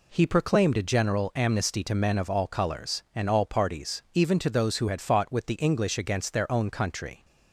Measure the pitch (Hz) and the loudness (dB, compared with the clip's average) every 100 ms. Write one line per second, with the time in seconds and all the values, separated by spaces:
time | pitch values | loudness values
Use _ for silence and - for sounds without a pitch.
0 | _ - 170 175 - 214 185 113 92 120 | _ 0 2 2 2 4 4 2 0 2
1 | 107 101 98 - 117 107 - 107 92 101 | 2 0 -2 0 0 0 -2 -4 -2 0
2 | 104 101 92 98 92 - 90 67 - - | 2 0 0 0 0 -2 -2 -4 -6 -8
3 | _ 117 101 107 101 117 98 82 - - | _ -6 0 2 2 0 0 -2 -8 -10
4 | _ 170 165 185 156 117 110 - 110 95 | _ 0 2 2 0 0 0 0 -4 -4
5 | - 110 98 123 - 113 156 151 101 - | 2 2 2 -4 -4 -2 0 2 0 -2
6 | 98 98 - 113 101 120 104 - 95 - | -2 -4 -2 -4 0 0 0 -2 -4 -4
7 | 71 65 _ _ _ | -12 -14 _ _ _